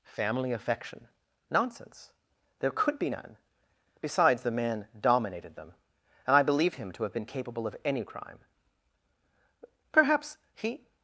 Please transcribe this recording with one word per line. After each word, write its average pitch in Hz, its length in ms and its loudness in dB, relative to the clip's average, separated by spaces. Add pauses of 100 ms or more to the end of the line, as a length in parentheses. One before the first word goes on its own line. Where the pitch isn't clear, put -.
"Family 123 440 -2
affection?" - 580 -6 (420)
"Nonsense! - 600 -2 (460)
There 135 140 0
could - 260 0
be 151 140 0
none. - 260 -8 (640)
Besides 151 440 4
the 120 80 0
man 117 360 -2 (100)
dominated 101 580 2
them; 78 180 -16 (520)
and 135 80 4
I 143 80 8
believe 143 340 2
him 95 180 -8
to 113 100 -4
have 101 80 -4
been 113 140 -6
capable 117 420 -6
of 107 80 -6 (100)
any 139 200 -2
crime." - 340 -14 (1500)
"Perhaps 294 460 2 (160)
he - 340 -6 (160)